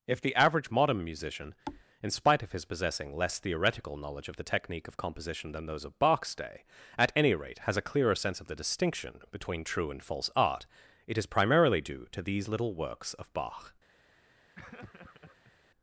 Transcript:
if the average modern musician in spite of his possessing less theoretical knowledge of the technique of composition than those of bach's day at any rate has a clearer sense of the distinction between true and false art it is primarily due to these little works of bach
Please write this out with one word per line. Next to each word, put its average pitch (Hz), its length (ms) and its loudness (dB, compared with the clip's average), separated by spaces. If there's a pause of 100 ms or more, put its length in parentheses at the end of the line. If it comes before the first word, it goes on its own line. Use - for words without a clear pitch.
if 123 120 0
the - 160 -2
average 147 360 4
modern 123 320 4
musician 76 500 -6 (500)
in 101 80 -2
spite 147 320 2
of - 100 -10
his 85 140 -6
possessing 80 480 -4
less 90 240 0
theoretical 85 580 0
knowledge 73 320 -8
of 87 80 -12
the 95 60 -10
technique 87 440 -4
of - 120 -10
composition 80 540 -8
than 78 140 -6
those 76 180 -6
of - 140 -14
bach's - 360 2
day 58 300 -12 (340)
at 120 180 6
any 147 180 6
rate 69 260 -8
has 101 180 0
a - 40 0
clearer 123 320 4
sense 95 240 -2
of - 80 -14
the 78 80 -6
distinction - 680 -2 (100)
between 82 340 -6
true 82 260 0
and 69 120 -8
false 69 340 -4
art 87 300 2 (400)
it 110 100 -2
is 107 80 2
primarily 113 560 6
due 67 320 -10
to 98 80 -6
these 98 280 -2
little 110 260 -2
works 71 400 -6
of - 180 -14
bach - 420 -6 (2000)